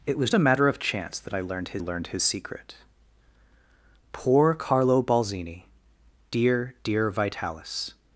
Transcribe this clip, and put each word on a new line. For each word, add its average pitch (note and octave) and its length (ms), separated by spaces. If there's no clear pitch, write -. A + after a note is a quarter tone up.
It C#3 100
was C3 160
a A3 60
matter C#3 300
of - 100
chance - 400
that - 140
I F#2+ 80
learned F#2 280
his G2 140
learned F2 300
his F#2 140
secret." - 540
Poor D3 420
Carlo C3 480
Balzini; G2+ 640
dear, B2 540
dear A2 260
Vitalis! G2 880